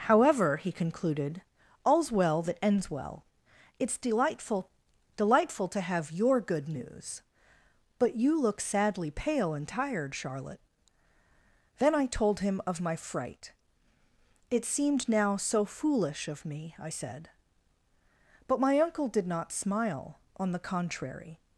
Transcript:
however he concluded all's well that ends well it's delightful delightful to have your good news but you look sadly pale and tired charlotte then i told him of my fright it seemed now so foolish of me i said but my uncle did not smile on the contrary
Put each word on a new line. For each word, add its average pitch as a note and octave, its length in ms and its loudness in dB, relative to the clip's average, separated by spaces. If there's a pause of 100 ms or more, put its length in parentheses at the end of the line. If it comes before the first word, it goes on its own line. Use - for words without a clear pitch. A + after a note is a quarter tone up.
however G#3+ 520 6
he F3 140 -6
concluded D#3+ 720 -4 (420)
all's C#4+ 260 4
well E3+ 320 2
that E3+ 160 -4
ends G3+ 300 2
well - 340 -8 (540)
it's - 220 -4
delightful A#3 720 -2 (440)
delightful G#3+ 520 4
to G3 140 -4
have E3+ 300 -2
your A#3 300 4
good D3+ 260 -2
news - 540 -10 (800)
but A#3+ 160 2
you C#4+ 260 2
look G#3+ 180 0
sadly G3+ 520 0
pale A#3 420 0
and D3 140 -6
tired G3+ 480 -4
charlotte C3+ 440 -10 (1160)
then D4 160 4
i C#4+ 140 2
told G#3 320 0
him F#3+ 260 -2
of F3 160 -4
my E3 140 -2
fright - 580 -10 (960)
it A#3+ 160 0
seemed C#4+ 420 0
now G#3 300 2
so G#3 280 0
foolish G#3+ 600 -2
of D3 180 -10
me D#3 340 -10
i D#3 100 -10
said D3 440 -10 (1160)
but A#3+ 140 2
my C#4 180 4
uncle D#4 300 2
did G3 180 0
not E3+ 240 -4
smile G3 680 -4 (160)
on F#3 160 -2
the F3+ 80 -6
contrary E3 800 -6 (160)